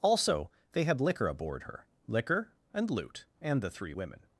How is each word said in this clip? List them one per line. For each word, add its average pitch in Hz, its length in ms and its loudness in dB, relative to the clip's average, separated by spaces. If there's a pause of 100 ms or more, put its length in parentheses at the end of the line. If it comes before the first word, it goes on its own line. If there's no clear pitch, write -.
Also, 190 480 4 (240)
they 170 120 2
had 151 160 2
liquor 143 260 2
aboard 71 360 -4
her. - 220 -14 (220)
Liquor, 160 440 0 (220)
and 214 160 -2
loot, 95 360 -4 (160)
and 143 200 0
the 95 80 -4
three 80 240 -8
women. 85 360 -8 (140)